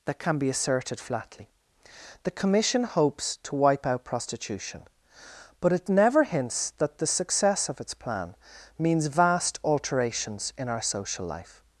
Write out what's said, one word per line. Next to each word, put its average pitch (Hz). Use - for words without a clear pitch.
That 143
can 160
be 139
asserted 127
flatly. -
The 180
Commission 214
hopes -
to -
wipe 139
out 127
prostitution. -
But 175
it 180
never 226
hints 131
that 147
the 160
success -
of -
its -
plan 92
means 160
vast 175
alterations 123
in 131
our 120
social -
life. 82